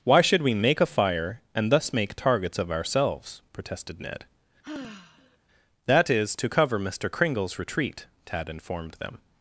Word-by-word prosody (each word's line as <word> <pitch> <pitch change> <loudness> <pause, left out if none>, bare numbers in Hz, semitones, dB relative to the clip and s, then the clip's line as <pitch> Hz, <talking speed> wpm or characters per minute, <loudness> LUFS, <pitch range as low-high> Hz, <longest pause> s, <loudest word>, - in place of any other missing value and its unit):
"Why 175 - +8
should 180 +1 +4
we 130 -5 +2
make 120 - +3
a 175 - +6
fire 95 - -1
and 110 0 -1
thus 145 0 +3
make 105 -3 -1
targets 100 -5 0
of 95 -4 -3
ourselves?" 110 +13 -2
protested - - -11
Ned. - - -10 1.6
"That - - +6
is 105 -1 +1
to 125 - -2
cover 140 -8 +2
Mister 95 -1 -5
Kringle's 110 - -1
retreat," - - -4 0.2
Tad 80 -2 -7
informed 80 0 -9
them. - - -10
105 Hz, 155 wpm, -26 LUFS, 90-140 Hz, 1.6 s, Why